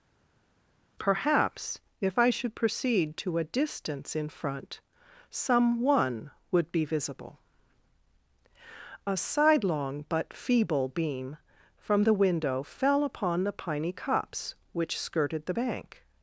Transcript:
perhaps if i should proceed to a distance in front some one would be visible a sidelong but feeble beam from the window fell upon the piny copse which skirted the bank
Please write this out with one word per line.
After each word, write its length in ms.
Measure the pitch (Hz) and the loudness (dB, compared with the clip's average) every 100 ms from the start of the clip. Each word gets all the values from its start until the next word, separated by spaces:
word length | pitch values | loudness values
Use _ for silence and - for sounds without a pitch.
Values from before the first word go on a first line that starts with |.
| _ _ _ _ _ _ _ _ _ _ | _ _ _ _ _ _ _ _ _ _
perhaps 800 | - - 285 277 104 - - - _ _ | -2 0 2 2 2 -2 -10 -12 _ _
if 200 | 190 214 | -2 2
i 120 | 240 | 2
should 260 | 240 233 - | 2 -6 -2
proceed 640 | 220 - 254 226 156 - | -2 0 0 2 0 -4
to 200 | 185 165 | -2 -2
a 60 | |
distance 720 | 160 254 302 - 160 143 - 156 | -2 -2 -2 -2 -6 -6 -4 -4
in 140 | 151 | -4
front 500 | - 151 135 - - _ _ - - _ | -4 -4 -4 -10 -18 _ _ -20 -20 _
some 520 | - - 240 240 233 | -8 2 4 4 2
one 500 | 254 277 131 113 143 _ _ | 2 4 2 -2 -8 _ _
would 200 | 175 165 | 0 2
be 140 | 165 151 | -2 0
visible 540 | 156 - 131 - - _ _ _ _ _ _ _ _ _ _ _ _ - - - - - | -2 -4 -8 -14 -16 _ _ _ _ _ _ _ _ _ _ _ _ -20 -18 -16 -8 -4
a 100 | 190 | -2
sidelong 920 | - - 302 311 202 151 139 147 147 | -2 4 6 6 4 0 -2 -4 -2
but 240 | 160 - | -2 -2
feeble 540 | - - 247 196 147 131 | -8 2 2 4 2 0
beam 500 | 165 160 131 131 151 _ _ _ _ - | 0 -2 -2 -8 -10 _ _ _ _ 0
from 160 | 208 | 2
the 120 | 208 | 4
window 500 | 202 190 170 147 131 | 4 4 4 0 -2
fell 400 | 143 - 269 285 | -4 -2 2 2
upon 400 | 285 - 185 170 | 0 -2 -2 0
the 80 | 196 | -2
piny 400 | - - 147 165 | -4 -4 -2 -2
copse 640 | 180 - 214 - - - - _ | -4 -2 -2 -2 -10 -10 -14 _
which 280 | 165 165 - | -4 -4 -4
skirted 460 | - 165 143 156 - | -4 -2 0 -2 -4
the 80 | |
bank 540 | 180 254 117 - - _ _ | -2 -2 -4 -8 -20 _ _